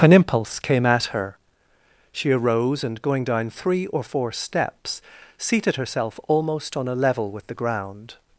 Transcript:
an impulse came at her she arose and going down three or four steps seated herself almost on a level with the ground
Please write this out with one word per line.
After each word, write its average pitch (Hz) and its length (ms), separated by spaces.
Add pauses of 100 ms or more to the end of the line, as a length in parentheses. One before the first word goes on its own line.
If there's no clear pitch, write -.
an 160 100
impulse 170 480
came 123 280
at 120 180
her 98 300 (760)
she - 200
arose 120 520
and 113 200
going 135 240
down 113 240
three 185 380
or 147 140
four 123 300
steps - 720 (340)
seated 214 400
herself 113 500
almost 156 480
on 131 140
a 127 60
level 127 360
with 101 180
the 117 60
ground 107 600 (240)